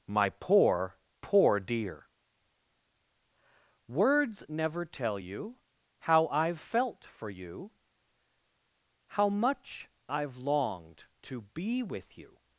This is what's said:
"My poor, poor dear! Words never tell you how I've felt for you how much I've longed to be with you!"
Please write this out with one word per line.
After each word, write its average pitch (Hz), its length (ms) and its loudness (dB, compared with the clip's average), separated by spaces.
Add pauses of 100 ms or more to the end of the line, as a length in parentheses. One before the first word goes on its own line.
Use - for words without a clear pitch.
"My 104 220 2
poor, 101 680 2 (240)
poor 135 380 4
dear! 95 480 -4 (1800)
Words 233 600 2
never 160 380 -2
tell 110 340 -2
you 107 400 -8 (420)
how 160 280 4
I've 160 320 0
felt - 440 -2
for - 260 -10
you 92 420 -10 (1400)
how 208 220 0
much 220 600 -4 (180)
I've 139 300 -6
longed 113 680 -4 (180)
to 123 180 -8
be 214 420 -6
with 120 340 -10
you!" - 220 -20 (180)